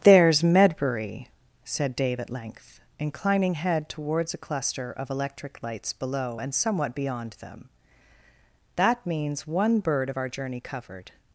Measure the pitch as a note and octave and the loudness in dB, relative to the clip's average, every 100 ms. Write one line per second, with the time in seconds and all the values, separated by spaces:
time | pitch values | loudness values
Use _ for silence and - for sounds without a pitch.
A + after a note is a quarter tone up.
0 | G3+ F#3+ E3+ D3 E3+ F3+ G3 D#3+ C#3 A#2 | 10 10 8 6 4 6 6 4 -4 -2
1 | G#2+ G2+ B2 _ _ _ - - C#3 B2 | -6 -10 -14 _ _ _ -10 -4 -4 0
2 | C3 B2 A#2+ B2 A2+ - - - _ - | -2 -2 -6 -8 -10 -14 -20 -20 _ -6
3 | D3+ - G3 G3 F#3 D#3+ F3+ D#3+ D3+ - | -6 -2 0 2 2 0 0 -2 -2 -8
4 | D3 D#3+ D#3+ - - C#3+ C3 - B2 - | -2 -2 -2 -8 -6 -4 -4 -6 -8 -8
5 | C3+ C3+ C#3 - - - A#2+ A2+ - - | -6 -4 -4 -6 -14 -8 -8 -6 -8 -8
6 | C3 C3+ B2+ A#2 C3 - A3+ F#3+ C3+ B2+ | -4 -4 -4 -6 -6 -2 -2 0 -2 -2
7 | C3+ B2 A#2 - F#2+ F2 - _ _ _ | -4 -4 -8 -12 -16 -16 -20 _ _ _
8 | _ _ _ _ _ _ _ - G3 B3 | _ _ _ _ _ _ _ 0 2 2
9 | F3 D#3 D3 C#3+ - E3 A3 A3+ F3 C#3+ | -2 -2 -2 -4 -4 0 2 2 2 0
10 | C3 C3+ C3 C3 C3+ B2 - C3 - F#2 | -2 -4 -6 -6 -8 -8 -8 -10 -10 -16
11 | - _ _ | -16 _ _